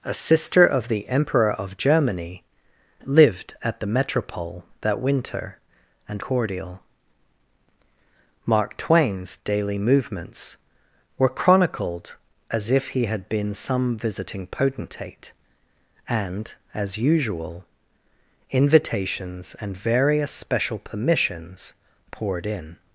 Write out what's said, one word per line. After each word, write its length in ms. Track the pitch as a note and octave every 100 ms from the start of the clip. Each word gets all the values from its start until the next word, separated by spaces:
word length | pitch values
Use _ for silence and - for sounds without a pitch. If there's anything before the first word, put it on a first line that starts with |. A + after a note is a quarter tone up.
A 120 | B2+
sister 500 | G2+ - D#3+ - -
of 220 | F3 C3 A2+
the 200 | G#2+ -
Emperor 440 | C3 D3+ C3 G#2+
of 260 | - G2 F#2+
Germany 680 | C3+ D#3+ C3+ F2+ E2+ F2+ _ _ _ _ _ _
lived 480 | - D3 C3+ F2+ - -
at 180 | - -
the 40 |
Metropole 800 | G2+ A#2 C3+ B2+ - - E2+ F2+ - -
that 180 | A2 G#2+
winter 600 | B2+ C#3 - G2 F2+ - _ _ _ _ -
and 140 | G#2
cordial. 640 | - B2+ A2 F#2 E2+ F#2+ _ _ _ _ _ _ _ _ _ _ _ _ _ _ _ _
Mark 320 | - A2 G#2 -
Twain's 640 | - E3 B2+ F#2+ F#2 -
daily 400 | - G#2 G2+ G2+
movements 800 | G#2 C#3 - F2+ E2 - - - _ _ _ _ _ -
were 120 | C3
chronicled 840 | - - F#3+ F3+ - F#2+ F2 - - _ _ _
as 200 | A2 G#2
if 180 | C3+ -
he 180 | C3 A2
had 240 | G#2+ -
been 240 | G#2+ G#2
some 420 | G2+ - B2+ B2+ A2+
visiting 500 | A2+ G2+ F#2+ G2 F2+
potentate, 840 | - C#3 - E2+ - F#2 - - _ _ _ _ _ _ _ -
and, 420 | A#2 F#2+ F#2+ G#2+ - _
as 240 | A2 G2+ G#2+
usual, 680 | B2+ E3 B2 E2+ D#2+ F2 - _ _ _ _ _ _ _ _
invitations 1040 | C3 C#3+ D3+ - G#2 F#2+ - F#2 F2+ - -
and 120 | G2+
various 580 | F#2 A2+ B2 C#3+ D3+ D3
special 460 | - - A#2 - G#2+
permissions 920 | - G#2+ C3 D#3+ - F2 E2 F#2 - _ _ _ _
poured 340 | - G#2+ F2+ G2+
in. 300 | G2+ D#2 E2+ _